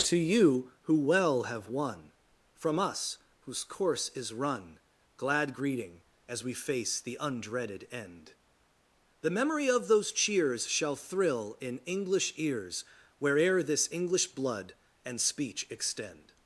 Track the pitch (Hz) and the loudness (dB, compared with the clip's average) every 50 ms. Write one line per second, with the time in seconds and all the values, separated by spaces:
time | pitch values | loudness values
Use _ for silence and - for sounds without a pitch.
0 | - - 175 175 165 160 208 240 202 151 131 127 127 - - _ _ - 160 156 | 2 4 2 2 4 4 6 8 8 8 6 4 0 -4 -18 _ _ 2 4 4
1 | 143 139 170 190 185 165 135 123 113 113 120 113 98 107 120 139 147 131 101 85 | 4 4 4 4 4 4 2 2 0 -2 -6 -8 -6 -4 -4 -2 -2 -4 -6 -10
2 | 78 - _ _ _ _ _ _ _ _ _ - - 160 156 175 202 165 - - | -16 -20 _ _ _ _ _ _ _ _ _ -4 -2 0 0 2 0 0 -2 -4
3 | - - - - _ _ _ _ _ 139 120 - - - - - 196 175 139 117 | -6 -6 -8 -10 _ _ _ _ _ -10 -10 -10 -10 -10 -6 -2 0 0 0 0
4 | - - - 135 120 107 110 113 139 143 135 110 92 82 80 - _ _ _ _ | -4 -6 -6 -8 -8 -8 -6 -4 -2 -2 -2 -4 -8 -14 -20 -20 _ _ _ _
5 | _ _ _ - 123 135 143 147 151 143 123 117 139 139 135 120 104 87 85 90 | _ _ _ -6 -2 0 0 0 0 -2 -4 -4 -2 -2 -2 -2 -6 -8 -14 -20
6 | _ _ _ _ _ - 123 113 110 127 117 - - - 139 123 107 - - - | _ _ _ _ _ -10 -8 -6 -6 -6 -8 -6 -4 -2 -2 -2 -2 -2 -4 -4
7 | - 123 120 - 147 147 131 117 107 104 113 123 120 107 98 - - - - 123 | -6 -8 -8 -4 -4 -4 -4 -4 -6 -6 -4 -4 -4 -4 -8 -12 -12 -10 -10 -10
8 | 104 92 87 85 78 - - _ _ _ _ _ _ _ _ _ _ _ _ _ | -10 -12 -16 -18 -20 -20 -20 _ _ _ _ _ _ _ _ _ _ _ _ _
9 | _ _ _ _ - 160 175 214 269 302 320 294 294 254 247 240 196 180 220 214 | _ _ _ _ -2 0 2 2 2 2 2 2 2 4 2 2 6 6 6 6
10 | 202 - - - - 220 208 190 160 135 123 113 - - - - 160 147 139 - | 6 2 0 0 0 2 4 4 4 2 2 0 -2 -2 0 0 0 0 -2 -4
11 | - - 185 190 190 165 131 117 107 104 113 - 135 127 120 135 - 175 185 196 | -8 -6 0 2 2 2 2 0 -2 -6 -10 -8 -6 -6 -6 -6 -6 -4 -4 -4
12 | 202 180 196 175 - - - - 160 151 131 110 95 90 - - - - - - | 0 2 2 2 2 0 -2 -2 -2 0 0 -2 -4 -6 -8 -10 -10 -10 -20 -20
13 | - _ _ _ 139 143 143 151 165 185 190 185 156 139 151 139 - - - 170 | -20 _ _ _ 0 4 4 6 6 6 4 2 2 2 2 0 0 -2 -2 -4
14 | 180 175 180 180 - - - 139 131 131 113 101 92 92 - _ _ _ _ _ | -2 0 2 0 0 0 -2 -2 -2 -2 -2 -2 -6 -10 -16 _ _ _ _ _
15 | _ 123 123 113 - - - - 147 117 - - - - 120 - - - - - | _ -10 -4 -2 -2 -2 0 -2 -6 -6 -6 -10 -10 -10 -8 -6 -6 -6 -4 -6
16 | 110 95 82 76 76 - _ _ _ | -10 -10 -12 -18 -20 -20 _ _ _